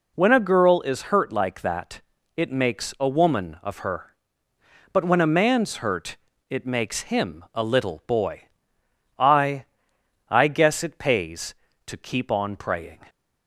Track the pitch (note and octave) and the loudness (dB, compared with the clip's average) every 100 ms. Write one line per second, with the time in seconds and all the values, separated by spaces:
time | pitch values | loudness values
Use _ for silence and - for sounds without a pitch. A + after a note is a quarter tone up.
0 | _ - F#3+ C4 F#3 F#3 F3+ F3+ C#3 B2+ | _ 0 4 4 4 6 6 4 0 -6
1 | - G3+ - G#2+ F#2+ - F#2+ F2 - - | 0 0 0 -2 -2 -2 -4 -4 -8 -20
2 | _ _ _ - E3 C3 B2+ - - - | _ _ _ -6 -4 -2 -2 -2 -12 -4
3 | C3+ C#3 E3+ A#2 F2 D#2+ G2+ - G2+ F2 | -2 2 2 2 -4 -10 -12 -8 -8 -8
4 | - _ _ _ _ _ _ _ _ G3 | -12 _ _ _ _ _ _ _ _ -2
5 | F3 F3 D#3+ E3 A3+ B3+ G3+ - A2 F2+ | 2 2 4 2 2 0 -2 -4 -4 -4
6 | - - _ _ _ C3+ B2 B2 A2 - | -8 -18 _ _ _ -8 -4 -4 -4 -8
7 | - A#3+ G#2 D#2 - A2+ A2 B2+ G#2+ D#2+ | -6 -4 -4 -8 -10 -6 0 0 0 -8
8 | - A#2 F#2 D2+ _ _ _ _ _ _ | -4 -2 -2 -6 _ _ _ _ _ _
9 | _ - C3 D3 C#3 C#3 - _ _ _ | _ 0 4 4 2 -4 -12 _ _ _
10 | _ _ _ A2 D3 C#3+ D#3 - E3 _ | _ _ _ 4 4 4 2 2 -8 _
11 | C#3+ A2+ E2 E2 - - _ _ - G#2 | 0 0 -2 -10 -14 -16 _ _ -16 -16
12 | - B2+ A#2+ G#2 G2+ G2+ - F2 E2 D#2+ | -6 -6 -2 -4 -4 -8 -6 -6 -8 -20
13 | - _ _ _ | -20 _ _ _